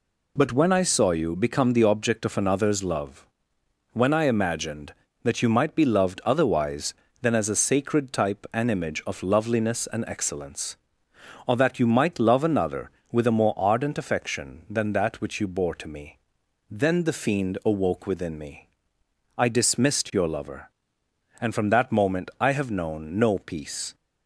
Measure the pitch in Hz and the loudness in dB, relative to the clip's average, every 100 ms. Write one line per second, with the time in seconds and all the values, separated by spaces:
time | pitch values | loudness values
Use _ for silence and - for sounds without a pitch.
0 | _ _ _ - 139 120 175 185 180 - | _ _ _ 0 2 4 4 4 2 2
1 | 98 82 80 85 120 - 123 120 110 107 | 2 2 -2 -2 -2 2 2 4 4 4
2 | 120 110 110 - 98 95 107 101 95 78 | 0 -2 -2 -2 0 2 0 0 -2 -4
3 | 71 69 _ _ _ _ _ _ _ 113 | -6 -14 _ _ _ _ _ _ _ 0
4 | 127 156 151 110 92 82 78 76 73 - | 2 2 2 2 0 -2 -6 -10 -16 -20
5 | _ _ 120 - 117 113 156 - 143 104 | _ _ -4 0 2 2 2 2 2 4
6 | 95 92 - 143 135 80 73 73 - - | 2 0 -2 2 2 2 0 -6 -10 -12
7 | _ _ 120 113 104 101 - 135 - 151 | _ _ 0 0 0 -2 0 0 2 -2
8 | 131 - 101 101 - 113 120 101 80 78 | 0 -2 0 -2 -6 -2 0 0 -2 -6
9 | - 98 92 104 113 120 110 117 - 110 | -8 -6 0 0 2 -2 0 -4 -6 -6
10 | - 98 - - 143 - - - _ _ | -8 -6 -6 -6 -12 -10 -12 -12 _ _
11 | _ _ - - - 120 131 - 117 120 | _ _ -20 -8 -2 2 2 4 2 4
12 | 160 - 113 131 165 127 80 69 62 _ | 2 2 4 4 4 0 0 -4 -10 _
13 | _ 117 120 113 107 - 95 113 143 147 | _ 0 2 4 2 2 2 2 0 -6
14 | - 101 - - 69 65 - 104 107 98 | -4 -4 -4 -10 -10 -16 -6 -4 0 0
15 | 110 - 107 - 101 90 87 78 82 73 | -2 -4 -8 -4 -4 -2 -2 -2 -12 -14
16 | 73 _ _ _ _ _ _ 104 147 175 | -16 _ _ _ _ _ _ -2 0 2
17 | 160 135 - 101 95 95 110 104 92 90 | -2 -4 -2 -2 -2 -2 -2 0 0 -2
18 | - 87 87 78 73 - _ _ _ _ | -4 -4 -6 -8 -12 -16 _ _ _ _
19 | _ _ _ - 123 117 - - 135 - | _ _ _ -2 0 2 0 2 0 0
20 | - 101 85 76 71 67 - _ _ _ | -2 0 0 -2 -8 -14 -18 _ _ _
21 | _ _ _ _ 117 113 104 113 127 110 | _ _ _ _ -4 -2 2 2 4 2
22 | 98 92 90 _ 127 139 131 98 82 78 | 2 0 -6 _ 0 0 -2 -2 -4 -6
23 | 78 95 117 98 - 82 67 - - _ | -6 0 2 2 -4 -10 -8 -10 -12 _
24 | _ _ | _ _